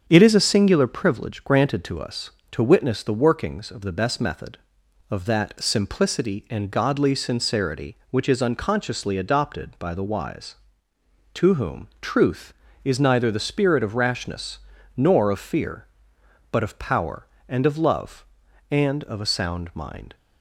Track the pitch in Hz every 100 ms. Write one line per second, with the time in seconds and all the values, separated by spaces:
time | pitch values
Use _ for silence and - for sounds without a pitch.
0 | _ 170 220 214 - 202 202 165 123 -
1 | 180 120 110 - - 139 139 101 - 82
2 | - - - _ _ - 117 190 131 104
3 | - 107 151 151 82 73 - 92 98 87
4 | 117 - 110 - - - _ _ _ _
5 | _ 104 92 110 101 - - 110 98 -
6 | 196 - 113 98 _ 110 101 107 117 143
7 | 143 135 - 120 - 110 87 76 69 -
8 | _ 127 135 123 123 117 - 208 - 117
9 | 101 95 95 143 143 - - - 87 87
10 | 98 104 64 50 - - _ _ _ _
11 | _ _ _ - 175 170 90 60 - _
12 | - 254 131 78 - _ _ _ 139 123
13 | 139 123 117 104 - - 196 143 107 113
14 | 123 123 - - - - - - - -
15 | 147 175 104 98 - 165 87 - - _
16 | _ _ _ _ _ 120 107 - - 123
17 | 82 - _ _ - 127 143 147 160 78
18 | - - _ _ _ _ _ 143 143 143
19 | - 104 104 - 90 87 82 80 73 -
20 | - - _ _